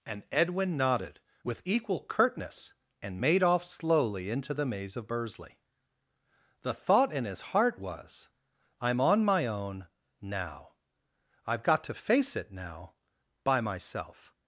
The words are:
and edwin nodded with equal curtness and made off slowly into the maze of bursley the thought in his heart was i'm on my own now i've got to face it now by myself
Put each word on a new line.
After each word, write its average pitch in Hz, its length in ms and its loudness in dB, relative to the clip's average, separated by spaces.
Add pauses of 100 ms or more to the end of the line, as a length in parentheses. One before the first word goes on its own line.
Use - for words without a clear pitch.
and 104 260 -8
edwin 175 460 0
nodded 127 420 0 (240)
with 120 220 -4
equal 196 400 -2
curtness - 680 0 (280)
and 95 220 -4
made 170 220 4
off 175 220 2
slowly 110 680 0
into 139 240 -2
the 143 100 -2
maze 101 320 -4
of 110 120 -8
bursley 117 520 -8 (1040)
the 127 120 -2
thought 233 380 4
in 139 120 -2
his 98 180 -6
heart 220 360 2
was - 520 -10 (500)
i'm 123 200 2
on 190 240 4
my 190 220 4
own 98 420 -4 (320)
now 95 540 -6 (720)
i've 117 180 -2
got 160 200 4
to - 100 -8
face - 420 2
it 98 160 -4
now 85 420 -10 (500)
by 135 160 4
myself - 760 -6 (140)